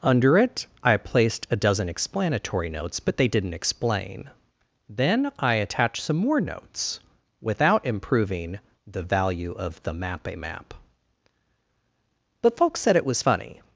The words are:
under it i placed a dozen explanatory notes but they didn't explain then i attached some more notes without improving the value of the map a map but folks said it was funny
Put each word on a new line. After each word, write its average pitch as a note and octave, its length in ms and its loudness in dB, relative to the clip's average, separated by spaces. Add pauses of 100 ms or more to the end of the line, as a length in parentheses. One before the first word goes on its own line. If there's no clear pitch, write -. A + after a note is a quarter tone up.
under C3+ 340 6
it A#3 280 0 (180)
i A2+ 140 6
placed - 540 0
a A#2+ 40 2
dozen G2+ 320 2
explanatory G#2 800 -4
notes D#2+ 300 -8
but - 180 -4
they C3 100 2
didn't G2 260 0
explain G2 760 -4 (580)
then F#3 520 0
i B2 160 2
attached A2 460 0
some D#3 140 -2
more B3+ 240 2
notes - 600 -6 (420)
without D3 440 2
improving G2 720 -2 (280)
the F#2+ 140 -6
value F2+ 500 0
of F2 320 -8
the D#2+ 100 -4
map F2+ 340 -8
a F2 80 -8
map D#2+ 380 -12 (1700)
but A#3 160 2
folks E4+ 220 2
said G3 160 2
it E3 100 4
was B2+ 160 0
funny - 420 -2 (140)